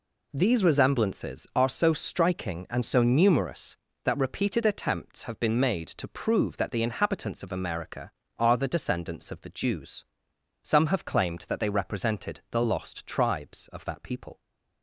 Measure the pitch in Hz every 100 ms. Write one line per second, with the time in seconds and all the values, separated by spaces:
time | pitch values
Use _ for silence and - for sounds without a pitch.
0 | _ _ _ 135 202 240 185 143 135 131
1 | 101 - 76 67 - 127 131 - 165 156
2 | - - 170 175 - 85 - 123 120 123
3 | 120 131 196 139 80 - - - _ _
4 | - 123 135 - 202 233 214 - - 92
5 | - - - 113 113 117 131 92 82 -
6 | - - - 226 104 - - 117 117 -
7 | 208 - 107 - 95 92 92 85 82 -
8 | 71 _ _ - 117 120 131 170 - 87
9 | 85 82 - 90 85 - 131 87 69 -
10 | - _ _ _ _ _ - 151 156 185
11 | - 120 90 85 - 101 107 101 - 104
12 | 117 107 - 80 _ 117 120 87 - -
13 | - - 120 82 73 - - - - 80
14 | - - - - _ _ _ _